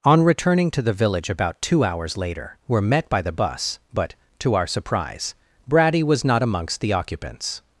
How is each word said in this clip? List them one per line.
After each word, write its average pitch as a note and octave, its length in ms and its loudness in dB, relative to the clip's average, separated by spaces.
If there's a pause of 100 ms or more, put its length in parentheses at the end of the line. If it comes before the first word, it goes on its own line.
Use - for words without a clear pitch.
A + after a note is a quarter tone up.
On D#3+ 200 6
returning F3 480 2
to C#3+ 100 -2
the A2+ 120 0
village F#2+ 360 0
about F#2 320 -4
two D#3+ 220 2
hours E2+ 340 -4
later, F2 400 -6 (100)
were A#2 140 2
met B2+ 260 2
by G2+ 140 0
the F2 100 -4
'bus, D#2+ 460 -4 (160)
but, - 220 -2 (240)
to A#2+ 160 0
our F2+ 100 2
surprise, - 680 -6 (320)
Braddy D#3+ 340 4
was D3 240 0
not A#2+ 160 2
amongst F#2+ 400 -4
the G#2+ 100 -2
occupants. - 720 -6 (180)